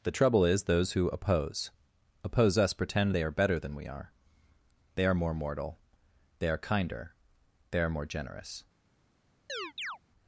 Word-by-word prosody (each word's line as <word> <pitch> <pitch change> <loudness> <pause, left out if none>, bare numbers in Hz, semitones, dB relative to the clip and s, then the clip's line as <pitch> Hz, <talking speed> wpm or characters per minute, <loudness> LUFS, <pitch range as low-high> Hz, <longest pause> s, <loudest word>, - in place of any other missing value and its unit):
The - - -1
trouble 130 -8 +6
is 95 +3 +4
those 90 0 +2
who 90 -2 +2
oppose - - -1 0.5
oppose - - +4
us - - +5
pretend 100 -2 +1
they 85 -3 +2
are 80 - -2
better 95 -1 +2
than 70 +1 -9
we 70 - -10
are. - - -12 0.8
They 95 0 +2
are 95 - +4
more 85 -2 0
mortal, 75 -2 -6 0.6
they 85 - -1
are 80 - +1
kinder, 100 -6 -3 0.6
they 90 - +1
are 85 -1 +2
more 75 -2 -4
generous. 75 -4 -9
85 Hz, 150 wpm, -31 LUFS, 80-95 Hz, 0.8 s, trouble